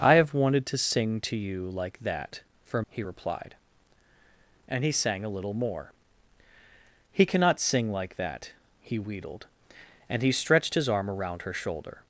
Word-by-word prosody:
I 155 - +10
have 160 -3 +6
wanted 135 -1 +3
to 135 - -2
sing 110 -4 +2
to 110 - -2
you 95 -3 -6
like 95 0 -7
that - - -5 0.2
for," - - -2
he - - -7
replied; - - -7 1.1
and 130 +1 -2
he 155 - +2
sang 120 -9 +2
a 110 - -4
little 100 +1 -6
more." 115 -3 -4 1.2
He 195 - +7
cannot 180 -2 +4
sing 120 -5 +3
like 95 -3 -5
that," - - -6 0.3
he 115 - -5
wheedled, 105 -3 -9 0.6
and 120 - -1
he 130 +1 +4
stretched 160 +5 +4
his 155 -7 +2
arm 100 -1 0
around 95 -3 -5
her - - -7
shoulder. - - -7
115 Hz, 165 wpm, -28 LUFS, 100-135 Hz, 1.2 s, I